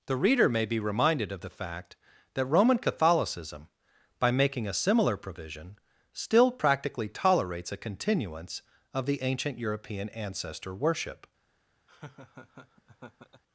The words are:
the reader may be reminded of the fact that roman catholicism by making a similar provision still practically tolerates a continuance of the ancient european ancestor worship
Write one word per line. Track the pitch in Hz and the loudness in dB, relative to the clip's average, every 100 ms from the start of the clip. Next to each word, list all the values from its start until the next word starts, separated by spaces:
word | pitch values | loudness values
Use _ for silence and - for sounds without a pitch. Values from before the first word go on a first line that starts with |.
| - | -2
the | |
reader | 131 185 262 175 | 2 2 4 4
may | 117 | 2
be | 110 113 | 0 0
reminded | 104 104 151 151 95 | 0 2 2 2 -4
of | 92 | -6
the | 95 | -10
fact | - 90 85 - - _ _ _ | -10 -8 -8 -12 -20 _ _ _
that | - | -4
roman | 131 160 233 247 | 2 4 6 4
catholicism | - - 160 170 107 - 80 73 76 _ _ _ _ _ | 0 4 4 4 0 -4 -10 -12 -16 _ _ _ _ _
by | 123 | 0
making | 127 139 131 104 | 2 2 0 -4
a | |
similar | - - 233 151 | -2 2 4 2
provision | 101 98 87 80 76 85 104 _ _ _ | 0 -6 -10 -12 -12 -14 -16 _ _ _
still | - - 226 247 | -14 2 6 6
practically | 254 147 139 143 - 110 | 4 2 2 -2 -4 -6
tolerates | - 190 175 92 87 - | 0 4 4 2 -4 -6
a | 98 | -8
continuance | 110 95 - 202 98 80 87 - _ _ _ | -8 -4 0 0 0 -6 -10 -12 _ _ _
of | 135 | -4
the | 127 143 | -2 -2
ancient | 131 131 147 120 | 0 -2 -4 -4
european | 113 107 - 101 104 | -4 -4 -6 -6 -6
ancestor | 113 104 92 85 78 92 | -6 -6 -6 -8 -8 -10
worship | 95 147 160 82 - - _ _ _ _ _ _ _ 143 139 131 - 120 - 135 _ _ - 120 _ - 127 _ | -2 -2 -2 -6 -10 -18 _ _ _ _ _ _ _ -18 -18 -20 -20 -20 -20 -20 _ _ -20 -20 _ -20 -20 _